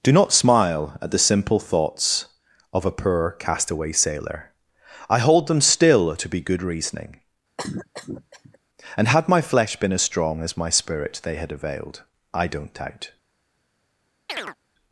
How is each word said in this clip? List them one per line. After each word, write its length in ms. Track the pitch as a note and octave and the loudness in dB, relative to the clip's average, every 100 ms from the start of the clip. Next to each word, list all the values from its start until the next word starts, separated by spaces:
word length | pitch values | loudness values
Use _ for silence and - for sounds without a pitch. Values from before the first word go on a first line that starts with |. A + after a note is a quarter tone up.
Do 80 | C3+ | 6
not 220 | D#3 G3+ | 4 6
smile 640 | - B2+ A#2 F#2 D#2 D2+ - | 4 6 6 4 0 -6 -8
at 120 | - | -4
the 80 | - | 0
simple 400 | - G2+ - G#2+ | 2 2 2 -2
thoughts 640 | - E2+ D#2 - - - - _ _ _ _ | 2 0 0 -2 -2 -2 -6 _ _ _ _
of 140 | F#2+ F#2+ | -2 -2
a 40 | |
poor 440 | - G2 F2 E2+ - | -2 -2 0 -2 -4
castaway 540 | - D#2+ - D#2 D#2 | -6 -4 -4 -4 -4
sailor. 600 | D#2 D#2+ D2 D2+ D2+ - _ _ _ _ - - | -2 -2 -4 -8 -12 -14 _ _ _ _ -20 0
I 80 | A#2 | 2
hold 260 | B2 E3 | 6 4
them 160 | D3+ D#3 | 4 2
still 540 | - - E3 B2+ E2+ | 2 6 6 6 4
to 140 | D#2 E2+ | -2 -6
be 120 | F#2 | -4
good 220 | - F#2 | -2 -2
reasoning, 580 | F2+ E2 - - - - _ _ _ - - - - - - - _ - - _ _ _ - - | -2 -4 -6 -8 -14 -20 _ _ _ -12 -10 -10 -12 -18 -14 -14 _ -20 -20 _ _ _ -10 -2
and 100 | A#2+ | 2
had 180 | D3+ D#3+ | 2 4
my 140 | F3 | 0
flesh 360 | - B2+ A2 - | 2 0 0 -2
been 180 | G2 | -2
as 80 | F#2 | -2
strong 420 | - - D#2+ D#2 | -2 -2 -4 -4
as 140 | D#2+ - | -8 -6
my 120 | E2 | -2
spirit 520 | - - D#2+ C#2+ - | -2 -2 -6 -6 -8
they 140 | E2+ D#2+ | -8 -8
had 160 | D#2+ | -8
availed, 500 | D2 D2+ C#2 - - _ _ _ | -8 -8 -8 -12 -16 _ _ _
I 140 | F2 E2+ | -4 -4
don't 260 | D2 C#2+ | -4 -10
doubt. 380 | - C#2 - - _ _ _ _ _ _ _ _ _ _ _ - E4 G3 - _ _ _ | -12 -12 -12 -18 _ _ _ _ _ _ _ _ _ _ _ -12 -12 -12 -16 _ _ _